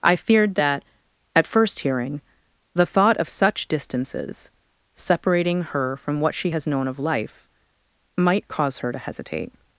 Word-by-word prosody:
I 175 - +7
feared 210 +1 +4
that, 145 -3 +2 0.5
at 165 - +7
first 225 -2 +2
hearing, 135 +1 -2 0.5
the 175 0 +4
thought 210 +3 +5
of 165 - -2
such 195 +1 +1
distances, 135 -4 -5 0.5
separating 175 0 +1
her 135 -5 -2
from 145 +2 -4
what 155 +1 +1
she 180 - -2
has 160 -2 -4
known 135 -2 0
of 130 +1 -7
life, 145 -7 -4 0.7
might 180 +3 +2
cause 140 -3 -2
her 120 0 -4
to - - -7
hesitate. - - -8
160 Hz, 155 wpm, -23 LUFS, 140-180 Hz, 0.7 s, I